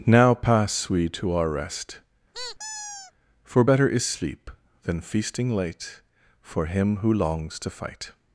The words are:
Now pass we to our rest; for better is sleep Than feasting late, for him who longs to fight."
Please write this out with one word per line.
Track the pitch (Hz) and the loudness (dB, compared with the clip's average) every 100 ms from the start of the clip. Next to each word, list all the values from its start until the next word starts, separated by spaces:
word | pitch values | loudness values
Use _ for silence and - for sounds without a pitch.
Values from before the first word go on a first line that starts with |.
| - | 8
Now | 117 123 | 8 8
pass | 120 123 113 104 - - | 6 4 2 2 -4 0
we | 92 82 | 0 0
to | - 90 | -2 -2
our | 87 82 | 0 0
rest; | 73 73 - - - _ _ _ 466 494 - 855 855 831 807 762 _ _ _ | -2 -6 -10 -14 -18 _ _ _ -14 -14 -14 -14 -12 -14 -16 -20 _ _ _
for | _ 127 | _ 2
better | 123 135 135 | 4 4 2
is | 120 - | 0 -4
sleep | - 78 62 - - _ _ | -6 -8 -8 -16 -20 _ _
Than | - 85 | -6 -6
feasting | - 110 - - 123 | -2 -4 -2 -4 -2
late, | 107 87 - - - _ _ _ _ | -2 -4 -8 -16 -18 _ _ _ _
for | - - 80 | -8 -4 -2
him | 95 101 101 | 0 0 2
who | 110 | 0
longs | 107 80 80 80 - | 2 0 -2 -6 -8
to | - | -10
fight." | - - - - _ _ | -10 -14 -12 -18 _ _